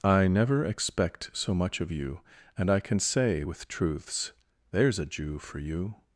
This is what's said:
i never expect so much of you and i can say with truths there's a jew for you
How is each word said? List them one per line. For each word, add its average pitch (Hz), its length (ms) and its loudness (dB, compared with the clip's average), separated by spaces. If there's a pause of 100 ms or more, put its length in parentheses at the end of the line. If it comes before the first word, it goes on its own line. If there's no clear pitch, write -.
i 95 240 6
never 120 380 4
expect - 680 -2
so - 200 -2
much 90 260 0
of 82 140 -4
you 71 300 -6 (360)
and 92 140 2
i 98 80 6
can 98 200 0
say 101 440 2
with - 260 -6
truths - 680 -4 (380)
there's 113 280 2
a 80 60 -4
jew 76 340 -6
for - 200 -12
you 82 380 -6 (180)